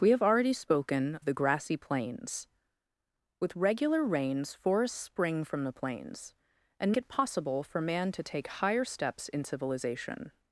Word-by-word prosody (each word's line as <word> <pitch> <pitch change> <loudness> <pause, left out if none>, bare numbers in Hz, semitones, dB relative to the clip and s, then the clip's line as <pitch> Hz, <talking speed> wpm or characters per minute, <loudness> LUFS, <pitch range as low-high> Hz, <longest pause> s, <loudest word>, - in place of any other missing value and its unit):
We 200 - +9
have 240 -2 +6
already 235 +5 +6
spoken 145 - +1
the 140 - +1
grassy 145 +3 +2
plains. 130 -5 -4 0.9
With 180 0 -2
regular 260 - +3
rains 140 - 0
forests 215 +6 +2
spring 165 -4 -1
from 150 -2 -3
the 130 - -3
plains, 130 -1 -8 0.4
and 195 +1 +3
it 255 0 0
possible 175 - 0
for 170 +4 -4
man 170 +3 0
to 165 -2 -6
take 145 -3 -5
higher 215 +6 +2
steps - - -4
in 145 0 -3
civilization. 130 -3 -4
160 Hz, 150 wpm, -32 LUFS, 140-205 Hz, 0.9 s, We